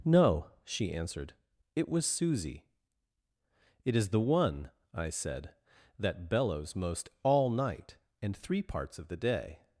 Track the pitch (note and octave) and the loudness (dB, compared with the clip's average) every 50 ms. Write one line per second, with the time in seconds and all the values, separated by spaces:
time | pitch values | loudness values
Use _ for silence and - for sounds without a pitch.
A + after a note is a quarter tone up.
0 | - D#3+ D#3+ F3+ F3 A2+ D#2+ D2+ D2+ - - _ _ - - - A2 F2 D#2 E2 | 6 8 8 8 8 8 4 2 -2 -8 -18 _ _ -10 -4 -2 -2 -2 -2 -4
1 | E2 E2+ - D#2+ C#2+ - - _ _ _ _ _ _ _ _ D3+ D#3+ - E3 E3+ | -4 -4 -6 -8 -10 -10 -12 _ _ _ _ _ _ _ _ -4 -2 0 0 0
2 | D#3 - - - E3+ E3+ D3+ A2 E2 D#2 B2+ - _ _ _ _ _ _ _ _ | 0 0 -2 0 0 0 0 0 -2 -6 -10 -12 _ _ _ _ _ _ _ _
3 | _ _ _ _ _ _ _ _ _ _ _ _ _ _ _ _ _ C3 A2+ A#2 | _ _ _ _ _ _ _ _ _ _ _ _ _ _ _ _ _ 2 2 2
4 | G#2 F#2+ G#2 A2 A2 B2+ D#3 F3 F3 G2 C#2+ C#2+ C#2 - _ _ _ _ - - | 2 4 2 2 2 4 4 4 2 2 0 -4 -8 -12 _ _ _ _ -6 -6
5 | E2 D#2+ - - - D#2 C2 C2 D2 - _ _ _ _ _ - - _ _ - | -4 -4 -4 -6 -6 -4 -6 -6 -8 -12 _ _ _ _ _ -20 -20 _ _ -4
6 | G#2 F#2+ D#2+ F#2 F2 E2 A2 A#2 C3+ G#2+ D#2+ D2+ D2+ D#2 - F#2+ F2+ F2 E2+ - | -4 -4 -4 -4 -4 -2 0 0 2 0 -2 -4 -6 -6 -4 -2 -2 -2 -2 -4
7 | - - _ _ - C3+ C#3 C#3+ C3+ B2 A#2 A#2+ C3+ B2 - - - - - _ | -8 -12 _ _ 2 4 4 4 4 2 0 0 -2 -2 -4 -8 -12 -20 -20 _
8 | _ _ _ _ - G2+ F#2+ - - - F#3 G3+ G3+ - - E2 C2+ - - - | _ _ _ _ -6 -6 -6 -6 -4 -2 -2 -2 -2 -4 -6 -6 -6 -6 -10 -16
9 | D#2 - F2 E2 - A#2+ B2 D#2 - - D#2 - _ _ _ _ | -10 -10 -8 -4 -2 -2 -2 -2 -4 -8 -14 -18 _ _ _ _